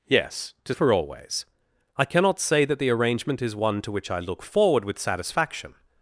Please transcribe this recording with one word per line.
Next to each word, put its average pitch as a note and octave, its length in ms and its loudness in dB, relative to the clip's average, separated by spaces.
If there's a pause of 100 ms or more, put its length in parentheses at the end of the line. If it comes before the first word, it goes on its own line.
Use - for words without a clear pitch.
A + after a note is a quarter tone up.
"Yes, - 460 0 (120)
to C3 100 -4
for B2+ 200 2
always. D2+ 540 -2 (520)
I C#3 80 2
cannot F#3 340 2
say D3+ 260 2
that C#3 140 -4
the C3+ 100 0
arrangement A#2+ 520 0
is A2 140 -4
one G#2 260 0
to G#2+ 100 -8
which G2+ 200 -6
I F2+ 80 -2
look F2+ 220 -8
forward E3+ 420 2
with G2 160 -6
satisfaction. - 760 -4 (280)